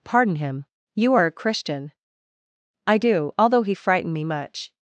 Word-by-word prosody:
"Pardon 240 -8 +2
him, 140 -2 -6 0.3
you 240 +4 +3
are 240 -9 +6
a 165 - -1
Christian." 150 -8 -4 1.0
"I 215 +1 +5
do, 190 -11 0
although 235 +3 +4
he 200 -1 -1
frightened 185 -2 0
me 155 -1 -5
much." 155 -3 -7
185 Hz, 160 wpm, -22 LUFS, 150-220 Hz, 1.0 s, are